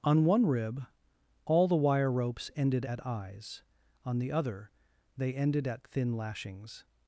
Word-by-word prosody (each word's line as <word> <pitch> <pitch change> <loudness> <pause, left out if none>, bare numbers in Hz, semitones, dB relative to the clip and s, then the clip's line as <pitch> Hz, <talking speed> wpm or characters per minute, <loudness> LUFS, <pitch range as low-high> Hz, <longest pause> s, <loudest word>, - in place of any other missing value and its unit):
On 155 +1 +5
one 210 +8 +6
rib 125 - -1 0.6
all 170 +4 +5
the 180 - +3
wire 140 -3 +3
ropes 120 -1 -2
ended 135 -3 +1
at 120 -2 -6
eyes; 110 -3 -8 0.4
on 125 -1 -2
the 125 +2 -3
other 115 -10 -3 0.5
they 130 -1 -2
ended 145 0 0
at 125 +2 -6
thin 120 -4 -2
lashings. 110 -1 -9
130 Hz, 155 wpm, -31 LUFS, 115-145 Hz, 0.6 s, one